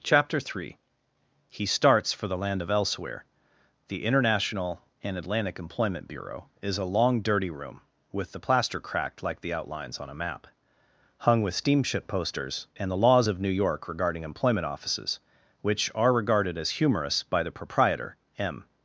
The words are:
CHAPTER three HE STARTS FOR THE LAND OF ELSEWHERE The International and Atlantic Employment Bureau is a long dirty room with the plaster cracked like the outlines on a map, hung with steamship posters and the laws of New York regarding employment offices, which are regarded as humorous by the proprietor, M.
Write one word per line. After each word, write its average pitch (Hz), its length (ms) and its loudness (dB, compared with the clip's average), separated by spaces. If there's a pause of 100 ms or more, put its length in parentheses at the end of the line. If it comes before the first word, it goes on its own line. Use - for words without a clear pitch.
CHAPTER 147 360 4
three - 380 -8 (720)
HE 104 160 -4
STARTS 117 440 4
FOR - 160 -6
THE 92 100 0
LAND 95 260 -2
OF 87 80 -4
ELSEWHERE 90 520 0 (640)
The 95 160 -6
International 107 760 0 (220)
and 98 120 -4
Atlantic 92 440 -4
Employment 90 480 -4
Bureau 50 420 -12 (120)
is 98 160 -2
a 98 80 -2
long 117 340 2
dirty 98 320 0
room 69 300 -12 (320)
with 98 180 -4
the - 80 -10
plaster 127 400 0
cracked - 440 -6
like 85 180 -4
the 85 120 -4
outlines 76 460 -8
on 69 100 -10
a 71 60 -14
map, 82 320 -8 (720)
hung 117 220 4
with 95 120 0
steamship 139 540 0
posters 78 600 -4 (100)
and 98 120 -4
the 92 80 -2
laws 120 320 6
of 95 140 -2
New 98 80 0
York 92 400 0
regarding 85 340 -2
employment 85 440 0
offices, - 520 -6 (440)
which 104 320 0
are 117 180 4
regarded 104 460 2
as 80 140 -4
humorous 98 500 2
by 87 200 0
the 82 100 -4
proprietor, 82 640 0 (220)
M. 78 280 -6 (200)